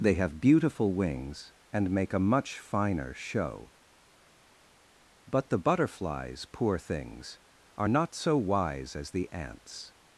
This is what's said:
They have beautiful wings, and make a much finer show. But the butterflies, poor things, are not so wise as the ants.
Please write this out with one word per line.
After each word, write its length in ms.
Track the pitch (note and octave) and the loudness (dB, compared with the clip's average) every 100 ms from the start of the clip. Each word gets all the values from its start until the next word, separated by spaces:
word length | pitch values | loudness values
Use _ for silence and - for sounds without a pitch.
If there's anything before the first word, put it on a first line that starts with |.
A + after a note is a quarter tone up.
They 140 | G#2+ | 4
have 260 | F2 F#2 D#2 | 4 2 4
beautiful 540 | B2 D#3 D3+ - G#2 | 6 6 6 2 0
wings, 580 | F#2 F#2 C2+ C2+ D2 - - - | 2 0 -2 -6 -10 -16 -20 -6
and 200 | G#2 G2 | 0 2
make 200 | F#2+ F#2+ | 2 2
a 60 | G2 | 2
much 400 | G2 C3 - - | 4 2 0 -12
finer 560 | - G#2 G2+ E2+ C2 | -4 0 0 -2 -4
show. 560 | - - A2+ D#2+ G#1 A1 - _ _ _ _ - - - - - - _ _ - - - | -10 -6 -4 -4 -6 -16 -20 _ _ _ _ -20 -20 -20 -20 -20 -20 _ _ -20 -20 -2
But 240 | C3+ - | -2 2
the 80 | A2 | 0
butterflies, 880 | D3 F#3 C3+ - F2 C#2+ B1+ B1+ - | 2 2 0 -2 -6 -4 -6 -10 -14
poor 280 | - A2+ F2+ | -2 0 0
things, 600 | - D#2+ A#1+ A1+ - - - - - - | -2 -6 -6 -14 -16 -18 -20 -20 -18 -2
are 100 | |
not 300 | G#2 C3+ E3+ | 2 2 0
so 220 | - E3+ D3+ | -2 0 2
wise 580 | F#2+ G2 E2+ C#2 C2 | 2 2 2 -4 -8
as 160 | D2+ C#2+ | -8 -6
the 180 | F#2 E2 | -6 -6
ants. 640 | F2+ C2 G#1+ - - - - - | -8 -10 -12 -16 -16 -16 -20 -20